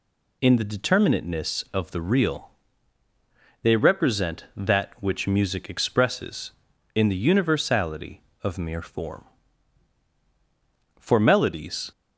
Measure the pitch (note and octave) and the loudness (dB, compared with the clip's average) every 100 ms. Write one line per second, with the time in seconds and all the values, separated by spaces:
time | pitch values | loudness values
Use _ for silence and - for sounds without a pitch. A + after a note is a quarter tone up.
0 | _ _ _ _ C3 B2 G#2 G#2 - G3 | _ _ _ _ 4 4 2 -4 0 2
1 | G3+ G2 F2 E2 D2+ - - G2 E2+ F2 | 4 2 -2 -4 -4 -8 -4 -6 -4 -6
2 | E2+ C3 F#2+ C#2+ - _ _ _ _ _ | 0 2 2 -2 -12 _ _ _ _ _
3 | _ _ _ _ _ _ A2+ A2+ D3 G3 | _ _ _ _ _ _ 2 4 4 4
4 | D3 G2+ F2 E2 - - G2 G2 F#2+ - | 0 0 -4 -4 -14 -8 0 0 0 -6
5 | G2+ F#2 - G2+ G2 F#2 - F#2+ - - | -4 -2 0 0 0 -4 -8 -8 -2 0
6 | B2+ - - - - _ _ _ _ A2 | 0 -2 -12 -12 -16 _ _ _ _ 0
7 | G#2+ F#2 A#2+ G3 E3 D3+ - A2+ E2+ D#2 | 0 2 2 2 2 -2 0 -2 -2 -6
8 | - - _ _ G2+ E2+ E2 E2 - - | -12 -16 _ _ -6 -4 -4 -6 -8 -8
9 | D#2+ - - _ _ _ _ _ _ _ | -8 -10 -18 _ _ _ _ _ _ _
10 | _ _ _ _ _ _ _ _ _ _ | _ _ _ _ _ _ _ _ _ _
11 | - A#2 A2 G3+ A#2+ D#2+ F#2 - - _ | 0 4 6 4 2 -2 -10 -10 -12 _
12 | _ | _